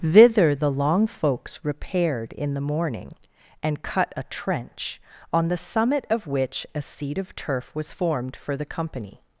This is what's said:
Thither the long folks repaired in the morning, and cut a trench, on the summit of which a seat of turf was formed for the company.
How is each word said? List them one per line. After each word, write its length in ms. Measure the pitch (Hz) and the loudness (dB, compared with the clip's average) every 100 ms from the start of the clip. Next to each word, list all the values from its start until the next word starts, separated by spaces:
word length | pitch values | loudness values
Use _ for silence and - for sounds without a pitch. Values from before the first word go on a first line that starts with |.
Thither 520 | 156 180 240 226 160 | 8 10 10 8 4
the 160 | 139 147 | 4 0
long 340 | 139 143 180 | 2 2 2
folks 540 | 220 - 151 127 - - | 0 0 0 0 -6 -8
repaired 720 | 147 - - 185 170 123 113 | -6 -6 -4 0 0 -2 -6
in 220 | - 147 | -6 -4
the 60 | 139 | -2
morning, 500 | 143 151 170 110 - - - _ - - | -2 -2 -2 -6 -10 -18 -20 _ -20 -6
and 220 | 156 147 | -4 -4
cut 280 | - 196 180 - | -4 -2 -2 -4
a 60 | |
trench, 760 | - - - 151 120 - - - - - - | -10 -6 -2 -2 -4 -10 -10 -10 -20 -20 -2
on 160 | 165 165 | 0 0
the 100 | 175 | -2
summit 500 | - 220 233 285 - | -2 0 2 0 0
of 160 | 226 | -4
which 400 | 156 135 131 - - | 0 -2 0 -4 -6
a 80 | 147 | -6
seat 380 | - - 143 147 | -6 -8 -6 -4
of 160 | 185 | -6
turf 340 | - - 131 - | -8 -4 -4 -4
was 180 | 156 151 | -8 -8
formed 420 | - 175 139 127 | -2 -2 0 -4
for 220 | - - 139 | -8 -6 -6
the 80 | |
company. 560 | 147 - 160 131 101 - _ _ | -4 -6 -6 -6 -10 -14 _ _